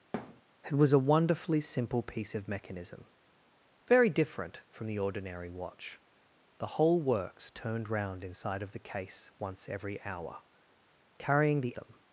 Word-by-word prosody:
It - - -6
was 145 0 +7
a 135 0 +6
wonderfully 160 0 +4
simple 125 -4 -1
piece 110 -3 -7
of 105 -2 -6
mechanism, 95 -3 -9 0.8
very 245 -1 +8
different 160 -6 -1
from 110 - -11
the 105 -1 -4
ordinary 95 -3 -5
watch. 90 0 -10 0.6
The - - -5
whole 165 +1 +6
works 105 -10 -1
turned 115 -1 -5
round 100 -3 -3
inside 95 +2 -5
of 100 -1 -9
the - - -9
case - - -7
once 95 -2 -7
every 100 0 -7
hour, 90 -5 -8 0.8
carrying 145 +1 +4
the 120 -2 -4
them. - - -15
110 Hz, 145 wpm, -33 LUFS, 95-145 Hz, 0.8 s, very